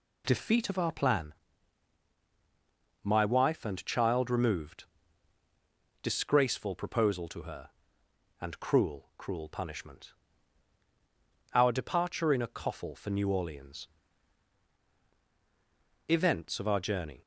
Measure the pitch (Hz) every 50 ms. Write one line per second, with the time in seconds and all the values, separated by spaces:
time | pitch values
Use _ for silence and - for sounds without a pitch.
0 | _ _ _ _ _ - 123 - - - 220 240 - - 185 190 175 165 160 -
1 | - 131 113 87 78 76 - _ _ _ _ _ _ _ _ _ _ _ _ _
2 | _ _ _ _ _ _ _ _ _ _ _ _ _ _ _ _ _ _ _ _
3 | - 101 104 107 107 104 120 127 131 151 160 - - 107 98 90 - - - 131
4 | 117 113 120 127 127 117 123 120 120 117 101 82 76 76 - - - _ _ _
5 | _ _ _ _ _ _ _ _ _ _ _ _ _ _ _ _ _ _ _ _
6 | - 120 - - - - 147 147 139 123 - - - 101 90 - - - - 120
7 | 113 104 98 87 85 82 - - 80 85 78 69 67 - _ _ _ _ _ _
8 | _ _ _ _ _ _ _ _ - 85 87 _ - - - 131 101 82 73 69
9 | - _ _ - - - 95 82 78 76 - - 92 78 76 - - 76 69 -
10 | - - _ _ _ _ _ _ _ _ _ _ _ _ _ _ _ _ _ _
11 | _ _ _ _ _ _ _ _ _ _ - 127 123 123 117 127 123 - - 170
12 | 175 180 - - 170 156 139 123 120 - _ - - 131 - - - 80 71 -
13 | - 104 98 98 101 98 98 95 87 82 76 69 65 67 71 - - _ _ _
14 | _ _ _ _ _ _ _ _ _ _ _ _ _ _ _ _ _ _ _ _
15 | _ _ _ _ _ _ _ _ _ _ _ _ _ _ _ _ _ _ _ _
16 | _ - 165 160 175 175 120 82 80 - - - 101 107 104 98 98 - 104 92
17 | 80 78 65 - _